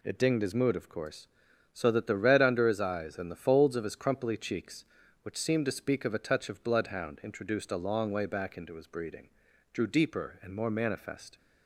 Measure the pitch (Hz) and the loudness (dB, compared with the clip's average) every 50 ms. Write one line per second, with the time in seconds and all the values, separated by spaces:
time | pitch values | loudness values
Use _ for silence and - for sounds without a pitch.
0 | _ - 95 - 123 131 123 113 104 95 101 123 127 123 98 87 - _ - 87 | _ -6 0 2 2 2 4 2 0 -2 0 0 0 0 0 -2 -6 _ -10 -8
1 | 78 78 - - - _ _ _ _ _ _ _ _ _ _ - - 120 110 117 | -8 -8 -10 -16 -20 _ _ _ _ _ _ _ _ _ _ 0 2 2 2 2
2 | 107 - 107 98 101 127 139 135 135 127 123 120 117 113 104 95 101 92 90 85 | 0 0 -2 2 6 6 8 8 6 4 4 4 4 4 4 2 0 -2 -2 -4
3 | 80 78 76 - 90 85 85 - - 135 131 139 147 143 123 123 107 104 - _ | -6 -8 -8 -8 -8 -8 -10 -2 2 4 6 8 6 6 4 0 -4 -4 -6 _
4 | - 139 131 127 - 117 110 - - - 104 87 - - - - - _ _ - | -2 -2 -2 0 -2 -4 -4 -4 -4 -4 -4 -6 -6 -10 -18 -18 -18 _ _ -20
5 | - - _ _ _ 104 - - - - 160 160 143 135 - - _ - 139 131 | -20 -20 _ _ _ -12 -10 -6 -2 0 0 2 0 -2 -4 -2 _ -2 -2 0
6 | - 123 101 107 - - 135 - - - 101 - _ 120 117 113 110 - 101 92 | 0 -4 -4 -4 -2 -2 -2 -2 -2 -8 -12 -8 _ 2 2 2 0 0 -6 -6
7 | 85 76 73 - - 107 - - 101 95 107 101 - - 104 90 87 98 107 113 | -6 -6 -10 -12 -12 -12 -10 -10 -6 -4 -4 -4 -2 -4 -6 -4 -2 -2 -2 -2
8 | 110 107 101 104 101 87 101 98 98 92 - 90 85 80 82 80 78 _ - 85 | -2 -2 -2 -2 -2 -2 -4 -4 -4 -6 -8 -12 -12 -12 -14 -14 -16 _ -10 -8
9 | 85 78 73 - - _ _ _ _ _ _ _ _ _ - - 117 101 - 156 | -8 -8 -10 -14 -18 _ _ _ _ _ _ _ _ _ -2 -2 -2 2 4 2
10 | 160 - - 101 78 69 - - - 90 95 104 113 113 107 110 117 113 98 - | 2 2 0 -6 -8 -8 -12 -14 -14 -10 -6 -4 -4 -2 -2 0 0 -2 -2 -4
11 | - - - - - - - _ _ _ _ _ _ | -8 -12 -12 -12 -16 -20 -20 _ _ _ _ _ _